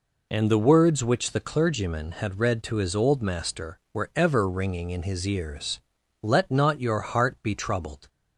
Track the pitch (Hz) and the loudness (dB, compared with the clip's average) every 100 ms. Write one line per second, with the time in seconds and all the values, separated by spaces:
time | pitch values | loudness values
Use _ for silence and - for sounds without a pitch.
0 | _ _ _ 110 107 110 113 160 170 147 | _ _ _ 0 2 4 6 8 6 4
1 | 120 123 - - - 151 165 127 92 80 | 0 0 0 -4 -2 0 0 0 -4 -4
2 | 80 90 107 98 117 117 - 110 92 104 | -6 -6 -8 0 0 0 -2 -2 -2 0
3 | 123 139 101 87 90 - 82 80 _ 107 | 2 2 0 -4 -6 -8 -12 -14 _ -8
4 | 101 - 175 135 95 92 95 87 87 90 | -4 0 2 2 2 0 -2 -4 -4 -4
5 | 87 92 98 98 78 71 - - _ _ | -4 -4 -2 -2 -4 -8 -8 -10 _ _
6 | _ _ 107 143 190 131 147 147 120 107 | _ _ 0 0 2 2 2 0 -2 -2
7 | - 117 127 - 113 98 - 98 76 69 | -2 0 0 0 -6 -4 -4 -4 -4 -12
8 | - _ _ | -20 _ _